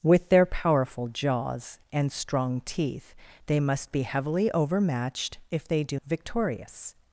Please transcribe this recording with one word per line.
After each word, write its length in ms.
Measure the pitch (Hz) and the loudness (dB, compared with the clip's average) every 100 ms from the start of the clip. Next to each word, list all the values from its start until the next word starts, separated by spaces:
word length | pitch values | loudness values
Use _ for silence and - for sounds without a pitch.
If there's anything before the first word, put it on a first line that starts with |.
With 260 | 156 175 - | 6 4 6
their 180 | 185 180 | 6 6
powerful 640 | - 170 147 131 - 120 | 2 2 2 2 -4 -8
jaws 680 | 113 143 127 131 127 - - _ | -2 0 0 -2 -6 -10 -18 _
and 180 | 147 143 | -2 -2
strong 500 | - - 139 127 127 | -2 -4 -2 0 -2
teeth, 480 | - - 147 - - - - - - | -4 -2 -2 -4 -14 -20 -20 -18 0
they 120 | 147 | 2
must 320 | 143 139 - | 2 0 -2
be 120 | 143 | -4
heavily 480 | 127 143 139 170 220 | -2 -2 -2 0 2
overmatched 880 | 165 147 190 196 123 127 - - - - | 2 0 2 2 0 -4 -6 -8 -10 -6
if 160 | 160 - | -8 -2
they 160 | 160 | -2
do 160 | 147 139 139 | -2 -6 -4
victorious. 880 | 165 - 233 202 110 - - - - _ | -6 -2 -2 -2 -4 -10 -16 -18 -18 _